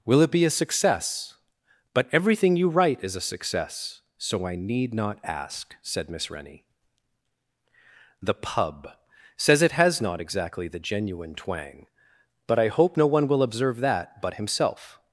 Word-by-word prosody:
"Will 130 +6 +6
it 160 -2 +5
be 170 0 +5
a - - +4
success? 165 0 +1 0.6
But - - +2
everything 190 +2 +4
you 180 +1 +3
write 170 -6 +3
is 95 0 -5
a 90 - -7
success, 90 - -5 0.2
so 90 - -3
I 90 - -6
need 120 +7 -3
not 105 -1 -3
ask," - - -8
said - - -5
Miss - - -6
Rennie. 70 0 -15 1.5
"The - - -1
pub. 75 -2 -4 0.5
says 150 +2 +6
it 170 - +6
has 170 0 +4
not 85 0 -3
exactly 85 +1 -5
the 85 - -10
genuine 85 -2 -5
twang, 75 -5 -9 0.6
but 115 0 +2
I 110 - +5
hope 165 +9 +3
no 150 -1 +6
one 145 -1 +3
will 140 -2 +3
observe 125 0 -1
that 120 -10 -2
but - - -4
himself. 105 0 -2
115 Hz, 160 wpm, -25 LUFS, -, 1.5 s, Will